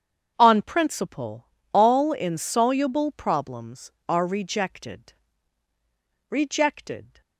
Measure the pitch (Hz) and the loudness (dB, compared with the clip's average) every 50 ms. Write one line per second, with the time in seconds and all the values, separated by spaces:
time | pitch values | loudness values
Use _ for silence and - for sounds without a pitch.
0 | _ _ _ _ _ _ _ - 240 226 220 214 - - - 349 320 294 - - | _ _ _ _ _ _ _ 6 6 8 8 6 0 0 -2 -2 0 0 -4 -6
1 | - - - - 123 107 107 117 _ _ _ _ _ _ - 196 214 233 247 269 | -8 -8 -8 -10 -10 -10 -10 -14 _ _ _ _ _ _ 4 4 6 6 6 4
2 | 294 311 302 - - 175 165 156 - - - 240 226 247 269 269 285 277 247 302 | 2 0 -2 -4 -4 -4 -4 -6 -6 -4 0 2 2 2 2 0 -2 -2 -2 -2
3 | 294 302 - - - 214 170 147 139 - 127 117 117 113 123 - - - _ _ | -2 -2 -6 -6 -2 -2 -2 -2 -2 -6 -12 -12 -12 -14 -16 -18 -20 -20 _ _
4 | _ - 165 175 180 175 190 208 196 175 - 214 190 180 _ - - 123 90 - | _ -2 0 0 0 -2 -4 -6 -6 -6 -4 -4 -4 -4 _ -14 -14 -14 -14 -14
5 | _ - _ _ _ _ _ _ _ _ _ _ _ _ _ _ _ _ _ _ | _ -20 _ _ _ _ _ _ _ _ _ _ _ _ _ _ _ _ _ _
6 | _ _ _ _ _ _ 214 277 302 277 - - 302 294 _ - _ - 127 101 | _ _ _ _ _ _ -4 -4 -2 -2 0 0 0 0 _ -6 _ -12 -12 -12
7 | - - _ _ _ _ _ | -12 -20 _ _ _ _ _